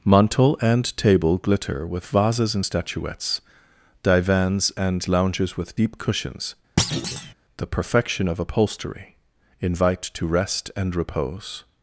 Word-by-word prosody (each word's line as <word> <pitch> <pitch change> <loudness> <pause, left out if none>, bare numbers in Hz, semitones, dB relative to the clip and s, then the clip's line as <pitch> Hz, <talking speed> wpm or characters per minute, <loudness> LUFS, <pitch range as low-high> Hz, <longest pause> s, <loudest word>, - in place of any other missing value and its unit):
Mantel 105 +8 +6
and 120 +2 +2
table 90 -5 +4
glitter 100 -4 -1
with 90 +1 -7
vases 110 +2 +2
and 95 -1 0
statuettes. 85 -2 -3 0.6
Divans 95 +1 +3
and 90 -2 -2
lounges 90 0 +1
with 85 -1 -7
deep 110 -1 -1
cushions, - - -4 1.0
the - - -6
perfection 120 -6 0
of 85 - -4
upholstery, 100 +5 -3 0.4
invite 90 0 +1
to 90 - -5
rest 90 +5 -1
and 95 -3 -3
repose. 85 -1 -5
95 Hz, 115 wpm, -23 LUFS, 90-100 Hz, 1.0 s, Mantel